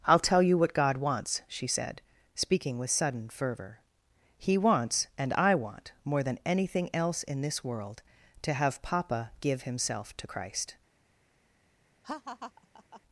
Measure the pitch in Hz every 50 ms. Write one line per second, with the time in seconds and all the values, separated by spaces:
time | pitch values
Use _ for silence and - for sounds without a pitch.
0 | - - 160 170 - - 190 180 185 180 180 170 170 160 - 156 143 139 135 131
1 | 139 143 131 107 - - - - - _ - - 127 123 - 120 120 - - -
2 | _ _ _ _ _ _ _ - - _ 190 180 - 147 123 120 127 123 - -
3 | 170 143 123 120 110 113 - - 139 127 117 - 95 98 113 - _ _ _ _
4 | _ _ _ _ _ _ _ _ - 196 190 196 190 226 208 131 120 113 - -
5 | - - _ - 139 131 - - 180 196 196 151 110 104 101 - _ - - _
6 | _ 143 147 143 135 131 123 - _ 170 180 190 190 175 - 185 175 - - 170
7 | 165 170 165 - - - 143 135 139 147 139 - - 131 120 110 101 101 110 -
8 | _ _ - - - - _ - - - 143 131 147 139 - - - - 180 175
9 | 175 - 120 113 113 110 - - - 143 135 127 - 127 123 120 - - 120 104
10 | 107 - - - - - - - 92 95 - - - - - _ _ _ _ _
11 | _ _ _ _ _ _ _ _ _ _ _ _ _ _ _ _ _ _ _ _
12 | _ - 302 302 _ 269 240 - 262 - _ - _ _ _ - _ _ - 220
13 | _ _